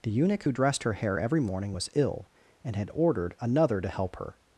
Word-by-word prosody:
The 115 - -2
eunuch 175 - +2
who 145 - +1
dressed 135 +2 +2
her 120 - +1
hair 95 0 -1
every 155 +8 +2
morning 100 -4 -3
was 90 -1 -3
ill, 145 -3 0 0.4
and 115 - -5
had 105 0 -4
ordered 150 - +1
another 120 -2 +3
to 95 - -4
help 95 -1 -5
her. - - -11
120 Hz, 225 wpm, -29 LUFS, 95-145 Hz, 0.4 s, another